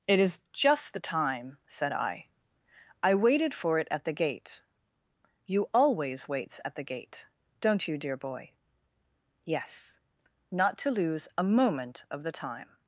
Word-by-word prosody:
"It 195 Hz, -1 st, +7 dB
is 190 Hz, -3 st, +4 dB
just 290 Hz, -2 st, +4 dB
the 195 Hz, -, -5 dB
time," 135 Hz, -6 st, -2 dB
said -, -, -1 dB
I. -, -, -3 dB, 0.8 s
"I 190 Hz, +1 st, +7 dB
waited 270 Hz, +9 st, +4 dB
for 165 Hz, -2 st, +1 dB
it 160 Hz, -, 0 dB
at 150 Hz, -1 st, -3 dB
the 160 Hz, -, -1 dB
gate." 150 Hz, -5 st, -3 dB, 0.8 s
"You 200 Hz, +2 st, +1 dB
always 155 Hz, -, +3 dB
waits 140 Hz, -3 st, -4 dB
at -, -, -7 dB
the -, -, -6 dB
gate; -, -, -9 dB, 0.3 s
don't 215 Hz, -4 st, +3 dB
you, 155 Hz, -3 st, -3 dB
dear 140 Hz, -2 st, -4 dB
boy?" 130 Hz, -1 st, -9 dB, 0.9 s
"Yes. -, -, -3 dB, 0.5 s
Not 185 Hz, +2 st, +2 dB
to 280 Hz, -, +1 dB
lose 165 Hz, -, 0 dB
a 175 Hz, -, +1 dB
moment 190 Hz, -, +2 dB
of 145 Hz, -, -7 dB
the 165 Hz, -, -3 dB
time." -, -, -8 dB
165 Hz, 155 wpm, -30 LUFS, 145-205 Hz, 0.9 s, It